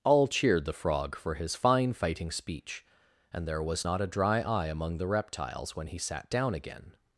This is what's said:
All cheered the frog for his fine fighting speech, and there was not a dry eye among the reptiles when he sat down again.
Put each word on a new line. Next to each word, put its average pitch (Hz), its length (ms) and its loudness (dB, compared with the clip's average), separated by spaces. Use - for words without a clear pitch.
All 143 240 6
cheered 95 380 4
the 76 80 -2
frog 73 420 0
for 80 200 -4
his 80 200 -6
fine 127 380 4
fighting 82 380 -2
speech, - 540 -8
and 85 160 -4
there 78 140 -2
was 80 240 -2
not 90 180 0
a 101 60 0
dry 101 340 2
eye 98 260 0
among 80 300 -2
the 90 100 -2
reptiles 71 680 -4
when 78 140 -6
he 87 100 -8
sat - 300 -8
down 123 260 0
again. - 400 -10